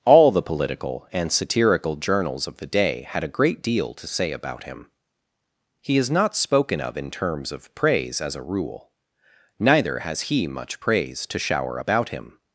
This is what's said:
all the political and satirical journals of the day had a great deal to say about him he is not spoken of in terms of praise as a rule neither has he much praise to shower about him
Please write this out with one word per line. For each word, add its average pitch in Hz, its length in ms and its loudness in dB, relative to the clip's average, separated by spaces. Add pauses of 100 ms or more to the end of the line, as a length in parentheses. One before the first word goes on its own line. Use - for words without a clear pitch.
all 147 280 10
the 90 100 4
political 69 720 -4
and 87 200 -2
satirical 92 640 2
journals 78 520 -2
of - 100 -14
the - 80 -10
day 76 380 0
had 78 200 -6
a 78 40 -4
great - 360 0
deal 92 320 0
to - 120 -16
say 85 260 -4
about 64 320 -8
him 62 240 -14 (960)
he 139 160 2
is 127 120 0
not 190 260 2
spoken 135 440 0
of 62 160 -6
in 69 140 -6
terms 76 420 -4
of - 220 -14
praise 80 480 0
as 73 120 -4
a 69 80 -8
rule 78 480 -6 (680)
neither 104 420 2
has 80 220 -6
he 117 260 0
much 65 320 -10
praise 80 500 -2
to - 120 -6
shower 64 400 -2
about 107 320 0
him - 280 -12 (160)